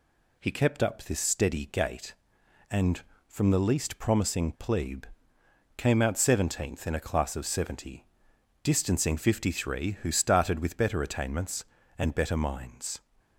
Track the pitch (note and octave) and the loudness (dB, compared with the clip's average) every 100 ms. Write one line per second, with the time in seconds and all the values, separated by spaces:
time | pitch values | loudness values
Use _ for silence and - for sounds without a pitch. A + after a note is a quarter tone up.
0 | _ _ _ _ - - C#3+ - G#2+ - | _ _ _ _ -4 2 0 2 -2 -2
1 | - D#2 - - G2 D#2+ C#2+ - D#2 - | -8 -4 -2 2 2 2 -4 -2 -2 -4
2 | - - _ _ _ _ _ G2+ F#2 E2+ | -14 -18 _ _ _ _ _ 2 2 0
3 | - - _ - G2 F#2+ G2 C#3 - - | -6 -20 _ 0 4 4 4 0 -2 -6
4 | - A2 F#2 F#2 E2 - - F2 C2 C2 | 2 2 2 0 -2 -4 -2 -2 -2 -8
5 | - - _ _ _ _ _ - B2 A2+ | -14 -20 _ _ _ _ _ -2 2 4
6 | A2+ G2+ - A#2 E2+ - C#2 C2 - D#2+ | 4 2 2 4 2 0 -8 -8 -4 -4
7 | - E2 D2+ - C#2 - D#2+ D#2 - B1 | 0 0 0 -4 -4 -4 -4 -6 -12 -14
8 | _ _ _ _ _ _ - D3+ - F2+ | _ _ _ _ _ _ 0 0 2 0
9 | - D#2 A2+ A2 F#2+ - C#2+ C2 F2+ G2+ | 2 2 2 2 -2 -2 -6 -4 -6 -4
10 | E2+ - - F2+ E2+ D#2+ F2 - A2 E2+ | -2 0 4 4 4 0 -2 0 0 0
11 | C#2+ - C2+ C#2+ G2 - - _ _ - | -4 -4 -4 -4 -4 -8 -12 _ _ -2
12 | E2 D2+ D#2 E2 D2+ C2 B1+ A#1+ - - | -2 0 0 0 0 -4 -12 -12 -12 -12
13 | _ _ _ | _ _ _